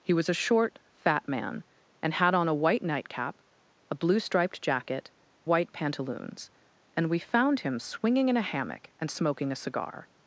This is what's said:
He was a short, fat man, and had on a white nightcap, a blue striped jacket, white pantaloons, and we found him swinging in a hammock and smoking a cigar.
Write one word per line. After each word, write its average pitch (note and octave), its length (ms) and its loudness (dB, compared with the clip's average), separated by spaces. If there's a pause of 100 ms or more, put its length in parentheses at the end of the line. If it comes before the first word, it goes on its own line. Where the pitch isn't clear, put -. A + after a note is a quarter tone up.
He - 120 2
was E3 160 2
a F3 40 2
short, - 460 2 (140)
fat - 340 0
man, C3+ 360 -4 (380)
and D#3+ 120 -2
had F3+ 200 4
on F3 140 2
a D#3+ 60 2
white D#3+ 300 2
nightcap, C#3+ 580 -6 (480)
a D3+ 60 -4
blue F3+ 240 2
striped F#3 420 0
jacket, C3+ 500 -2 (340)
white D#3+ 260 2
pantaloons, C3 760 -6 (460)
and E3 140 2
we E3+ 100 2
found C4 400 2
him C3 200 -2
swinging B3+ 480 0
in B3 100 2
a A3 40 2
hammock A#2+ 580 -6
and D#3 120 -4
smoking C#3+ 400 -2
a C3 40 -2
cigar. - 520 -6 (180)